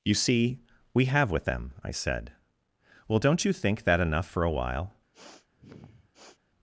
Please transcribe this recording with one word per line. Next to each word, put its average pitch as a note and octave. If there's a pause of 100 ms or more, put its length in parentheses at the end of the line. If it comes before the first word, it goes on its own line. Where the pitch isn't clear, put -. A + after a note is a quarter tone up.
"You G#2
see, A#2+ (320)
we B2+
have C3+
with D#2+
them," B1 (100)
I G#1
said. A#1 (760)
"Well, A2
don't D3
you G3
think G#2+
that F2
enough E2
for E2+
a E2+
while?" C2+ (1700)